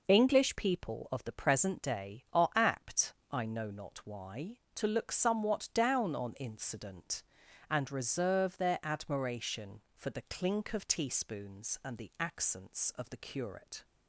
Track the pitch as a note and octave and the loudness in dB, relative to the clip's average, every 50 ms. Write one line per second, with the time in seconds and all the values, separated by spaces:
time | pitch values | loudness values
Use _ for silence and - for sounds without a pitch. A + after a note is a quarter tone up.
0 | _ - G3 G#3+ B3+ C4 C#4 C4+ C4+ - - - - G3 F3+ - - - A2+ A2+ | _ 8 8 8 8 8 8 6 6 4 -2 0 0 0 0 0 -2 -6 -6 -6
1 | - - - B2 - A#2 - - - D3 C#3 C3+ - F#3+ F#3+ - - C#3 B2 G2+ | -4 -4 -6 -4 -4 -6 -8 0 4 4 4 6 4 2 0 -2 -2 -2 -2 -2
2 | G2 G2+ G2+ A#2+ _ _ - - E3+ - - A3 A3+ E3 G#2 - _ - - - | -4 -8 -10 -12 _ _ 4 4 4 6 4 4 2 2 2 -2 _ -4 -2 -2
3 | - - - _ _ _ - C3 A#2 A2 A2 A2+ A2 G#2 G2 G2+ G2 - _ - | -2 -2 -6 _ _ _ -4 -2 -2 -2 -2 -4 -4 -4 -6 -8 -12 -12 _ -14
4 | - G#2+ G#2 G2+ F#2+ F#2 G2 A#2+ D#3 G3+ A#3+ _ _ _ _ - - G#3+ G#3+ A3 | -12 -12 -10 -10 -10 -10 -8 -8 -8 -8 -10 _ _ _ _ -2 0 2 2 0
5 | - - - - - A#3 A3+ A3 G#3 G#3 G#3 - - - _ A3+ A3+ B3 C4+ C4 | -2 -2 -4 2 2 2 2 4 2 0 0 0 -2 0 _ 4 4 4 4 2
6 | A3+ F3+ C#3+ B2 B2 A#2+ - - C#3 A#2 G#2+ G#2+ - - - - - G2 F#2+ F2 | 2 0 0 -2 -2 -4 -4 -6 -8 -8 -6 -8 -10 -8 -8 -8 -8 -10 -10 -12
7 | - _ - - - _ _ - - - - - - _ D#3 D3 C3+ - C#3 C3+ | -8 _ -8 -8 -8 _ _ -20 -20 -20 -20 -20 -4 _ 0 0 0 0 -2 -2
8 | B2 A#2 - F3 F3 F#3 F#3+ F#3+ F#3+ F#3 - - F#3 F3+ F3+ - - D#3 D3+ D3+ | -2 -2 0 2 2 4 4 4 2 2 0 2 2 2 2 2 0 -4 -4 -4
9 | - - D3 C#3 C3+ B2 A#2+ A#2 - - - A#2 G#2+ G2 G2 G2+ _ _ _ - | -2 -2 0 0 0 0 -2 -4 -4 -6 -6 -6 -8 -12 -14 -16 _ _ _ -6
10 | - C#3+ - - - _ - - F#3 F#3 G3+ G#3+ G#3 - - G3+ - - - - | -6 -6 -6 -6 -8 _ -6 -2 0 0 0 0 -2 -2 -4 -4 0 -2 0 0
11 | D3+ B2+ - - - - A2+ G2+ G2+ G2 G2 G2 A2 - - - - C#3 A#2+ A2 | 0 -2 -2 -4 -4 -4 -6 -8 -8 -10 -12 -12 -8 -8 -8 -8 -6 -8 -8 -8
12 | A2 - _ - E3 E3+ _ - - - - G2 F#2+ G2 - - - - - - | -10 -12 _ -4 -4 -4 _ -4 -4 -4 -4 -6 -10 -12 -8 -6 -6 -6 -6 -8
13 | B2 - B2+ - - - - C#3 B2 G#2 F#2 F#2 - _ - - - _ _ _ | -8 -8 -10 -12 -12 -8 -6 -4 -4 -4 -8 -12 -12 _ -14 -14 -14 _ _ _
14 | _ | _